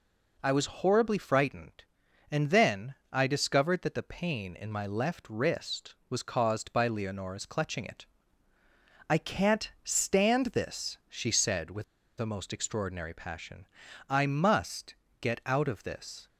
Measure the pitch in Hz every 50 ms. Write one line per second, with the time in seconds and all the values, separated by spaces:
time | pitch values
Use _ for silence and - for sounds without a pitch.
0 | _ _ _ _ _ _ _ _ - 135 139 143 143 - - - - 185 202 220
1 | 233 214 214 190 - - 131 131 143 131 - 85 82 - _ - _ _ _ _
2 | _ _ _ _ _ _ 151 147 147 139 165 220 226 139 104 95 104 131 135 _
3 | _ _ - 131 135 131 143 139 - - - 139 139 170 180 175 - 156 - 120
4 | - _ - - 170 175 151 110 98 92 85 - 104 107 107 104 104 98 101 110
5 | 127 165 175 - - - 110 107 131 165 143 - - - - - _ - - _
6 | _ _ 127 120 - - - 127 117 113 110 110 - - - 123 120 120 113 104
7 | 98 95 98 98 95 92 95 101 - _ - - 156 - - 139 101 - - -
8 | - _ _ _ _ _ _ _ _ _ _ _ _ _ _ _ _ _ _ -
9 | - - 156 160 - - - - 190 208 220 220 - - - _ _ - - -
10 | - - - 190 202 220 240 254 269 240 - 120 85 - - - - - - _
11 | _ _ - - - 120 - - - 120 98 87 80 - 90 104 98 _ _ _
12 | _ _ _ - 117 110 104 98 - - 110 - - - - 110 98 92 92 87
13 | 80 82 85 - - 90 82 - - - 92 92 92 _ _ - - - - -
14 | - - 135 139 143 143 139 147 165 208 214 123 - - - - - - - _
15 | _ _ _ _ - 120 117 - _ - 131 143 151 139 107 - - 92 78 -
16 | - - - - - _ _